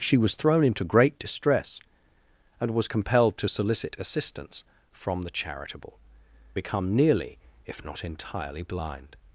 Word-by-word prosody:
She 135 - +5
was 110 -4 +3
thrown 155 +1 +4
into 110 -8 +2
great 120 - +5
distress, - - 0 0.8
and 120 -1 -2
was 115 0 0
compelled 115 +1 +3
to 105 - -1
solicit 105 +1 0
assistance - - 0 0.3
from 90 -1 -5
the 85 - -8
charitable, - - -7 0.5
become 95 - -3
nearly 150 +4 +3 0.3
if - - -12
not - - -10
entirely 80 -1 -8
blind. 80 -6 -9
105 Hz, 135 wpm, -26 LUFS, 90-120 Hz, 0.8 s, She